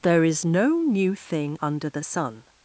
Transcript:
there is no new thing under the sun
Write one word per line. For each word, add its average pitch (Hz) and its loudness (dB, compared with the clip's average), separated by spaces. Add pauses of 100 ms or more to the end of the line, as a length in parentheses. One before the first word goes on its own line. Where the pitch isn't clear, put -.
there 170 4
is 160 0
no 220 2
new 196 2
thing 151 -6
under 151 -4
the 147 -6
sun 120 -6 (180)